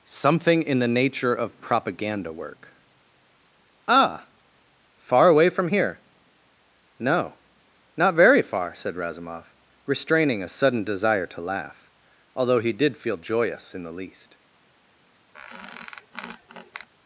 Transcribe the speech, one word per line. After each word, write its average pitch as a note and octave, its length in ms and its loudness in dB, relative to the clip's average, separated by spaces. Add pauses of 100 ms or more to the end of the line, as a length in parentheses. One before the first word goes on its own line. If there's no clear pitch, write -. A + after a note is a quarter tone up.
"Something E3 580 2
in C#3+ 160 0
the B2 80 0
nature B2 460 0
of A2+ 280 -6
propaganda G#2 720 -4
work." D#2 400 -14 (1120)
"Ah! A3+ 400 2 (720)
Far C3+ 300 4
away E3 220 6
from F3 200 -2
here?" D3+ 320 -2 (1000)
"No. B2 340 -2 (640)
Not F3 180 2
very G3+ 280 8
far," F2 340 -4
said F2+ 220 -8
Razumov, E2+ 580 -8 (320)
restraining C#3 580 0
a F2 60 -10
sudden B2 340 2
desire G2+ 440 0
to - 140 -12
laugh, F2 480 -8 (460)
although B2+ 240 0
he A#2 140 -2
did A#2+ 240 0
feel G#2+ 200 -6
joyous G#2 560 -4
in F#2 100 -10
the E2 80 -10
least. - 460 -14 (2750)